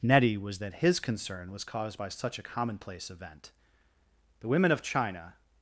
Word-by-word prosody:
Nettie 120 -3 +7
was 100 -1 -6
that 100 - -9
his 175 +2 +6
concern 100 -6 -5
was 100 - -7
caused 110 -2 -6
by - - -5
such - - -5
a - - -11
commonplace 100 -7 -6
event. 90 -5 -15 0.9
"The 110 - -11
women 175 +7 +6
of 155 - +4
China 95 -10 -2
105 Hz, 170 wpm, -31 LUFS, 95-120 Hz, 0.9 s, Nettie